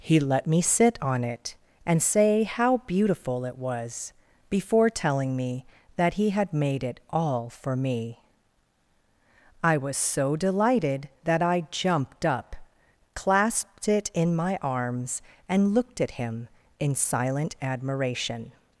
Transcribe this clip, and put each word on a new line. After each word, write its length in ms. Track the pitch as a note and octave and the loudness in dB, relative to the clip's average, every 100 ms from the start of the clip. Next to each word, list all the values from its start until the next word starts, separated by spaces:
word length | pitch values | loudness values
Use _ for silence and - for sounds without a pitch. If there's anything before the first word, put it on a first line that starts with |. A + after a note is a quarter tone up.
He 180 | - D#3+ | 4 2
let 280 | C3+ C3+ - | 4 0 2
me 140 | E3 | 0
sit 360 | E3+ - A#3 A3+ | 2 4 4 4
on 220 | C#3 B2+ | -2 -2
it 320 | A#2+ A#2+ - - _ _ | -2 -6 -12 -18 _ _
and 160 | - E3 | 0 2
say 420 | - G#3+ G#3+ G#3+ | 4 4 4 4
how 380 | G#3+ - B3 B3+ - | 0 0 2 2 0
beautiful 580 | F3+ G#3+ D#3+ - B2 | 0 2 0 -2 -4
it 120 | B2+ B2+ | -4 -6
was, 560 | B2+ A#2+ A#2 - - _ _ _ _ | -6 -4 -6 -10 -14 _ _ _ _
before 400 | G3 - A3+ A3+ | -4 2 4 4
telling 460 | - D#3 C#3 C3+ | 2 0 0 -2
me 300 | C3 B2+ B2+ - - _ | -2 -4 -6 -10 -20 _
that 200 | - F3 | 0 0
he 160 | E3+ G#3+ | 2 0
had 220 | G3+ G3+ | 0 0
made 300 | D3+ C#3+ C3+ | 0 0 -2
it 160 | B2+ - _ | -4 -8 _
all 380 | D#3+ D#3+ B2 A#2+ - | -2 0 -2 -4 -8
for 140 | C#3 | -4
me. 420 | B2+ C3+ A#2+ A#2 A#2 _ _ _ _ _ _ _ _ _ _ _ _ - _ | -2 0 -2 -4 -12 _ _ _ _ _ _ _ _ _ _ _ _ -20 _
I 140 | E3 D#3 | 0 2
was 180 | C3+ | 0
so 400 | C3+ - - C#3 | -2 -2 0 0
delighted 720 | D#3 F#3+ F#3+ A3 B3+ D#3 C3+ C#3+ _ | 0 0 2 2 2 0 -4 -8 _
that 200 | E3 E3 | 0 2
I 240 | F3 F3+ D#3 | 2 0 -2
jumped 560 | - F#3 E3 B2+ - | -4 0 0 -2 -2
up, 300 | E3 B2 - - - _ _ _ _ | -2 -2 -6 -16 -16 _ _ _ _
clasped 720 | - - G3 G#3+ - - _ - | -6 2 4 4 -2 -6 _ 0
it 220 | G#3 - | 0 0
in 200 | E3+ E3 | 0 0
my 220 | E3 F3 F#3+ | 0 -2 -2
arms 600 | C#3 B2+ B2 B2 B2+ - - - - | -2 -2 -2 -4 -6 -8 -10 -20 -2
and 260 | F#3+ G3+ | 2 4
looked 260 | G#3+ B3 - | 2 0 -4
at 100 | C3 | -4
him 360 | - A#2 A2+ A#2 _ _ _ | -2 -6 -6 -12 _ _ _
in 160 | D3 | -2
silent 600 | C3+ - A#2+ B2+ C#3 D#3 - | 0 0 0 0 -2 -4 -4
admiration. 920 | C3+ B2+ C3 C3+ C3 A#2+ - A#2 A#2+ _ _ _ | -6 -4 -4 -2 -4 -4 -6 -8 -12 _ _ _